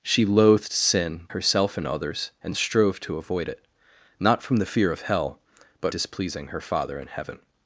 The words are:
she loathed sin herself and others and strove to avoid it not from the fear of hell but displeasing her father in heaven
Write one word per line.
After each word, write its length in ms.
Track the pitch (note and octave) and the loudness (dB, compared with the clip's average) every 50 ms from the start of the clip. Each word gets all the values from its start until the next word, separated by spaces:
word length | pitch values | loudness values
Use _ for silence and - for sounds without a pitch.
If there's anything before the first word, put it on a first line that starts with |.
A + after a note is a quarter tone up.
| _ | _
she 220 | - - - A2+ | 0 2 2 2
loathed 460 | G2+ G2+ G#2+ A2 A2 G#2+ G#2+ - - | 4 6 8 8 8 8 6 4 -4
sin 560 | - - - - - F#2+ F2 E2 D#2+ E2+ F2 | -4 -2 0 2 2 2 0 -2 -6 -10 -12
herself 500 | _ - G2 F#2+ - - G2+ G2 G2+ - | _ -8 -2 -2 2 2 2 2 2 0
and 100 | - D#2 | -6 -4
others 440 | C2+ D2 D2+ D2+ D2 - - - - _ _ | -4 -4 -4 -4 -6 -6 -6 -10 -10 _ _
and 140 | - F2+ G2 | -10 -8 -4
strove 440 | - - - - A2+ G#2+ G2 F#2 - | -4 -4 0 2 2 2 2 0 -4
to 160 | - - E2 | -8 -8 -8
avoid 320 | D#2+ - - F#2 F2 D#2+ D2+ | -8 -6 -4 -4 -4 -4 -6
it 120 | - _ _ _ _ _ _ _ _ _ _ _ _ _ | -8 _ _ _ _ _ _ _ _ _ _ _ _ _
not 240 | F#2 G#2+ A#2 A2 | 4 4 4 2
from 140 | - - C3+ | 2 0 0
the 100 | A2 G2 | 0 0
fear 240 | - - A#2 G2+ F2 | 0 0 2 2 2
of 120 | D#2 - | 0 -4
hell 360 | - - G#2 F2 D2+ C2+ - _ _ _ _ _ - _ _ _ | -4 -2 -2 -2 -2 -4 -8 _ _ _ _ _ -20 _ _ _
but 140 | - F2+ | -4 -4
displeasing 580 | E2+ F2 - - - - F#2+ F2 - D#2+ C#2+ | -2 -2 -6 -8 -6 -6 -6 -6 -6 -10 -10
her 140 | C#2 - D2+ | -8 -10 -10
father 380 | - - - D#2 C#2+ C2+ C#2+ C#2+ | -6 -4 -2 -2 -2 -4 -8 -10
in 80 | C2+ | -10
heaven 320 | - - - - - - - _ _ _ _ _ | -10 -10 -10 -10 -10 -12 -14 _ _ _ _ _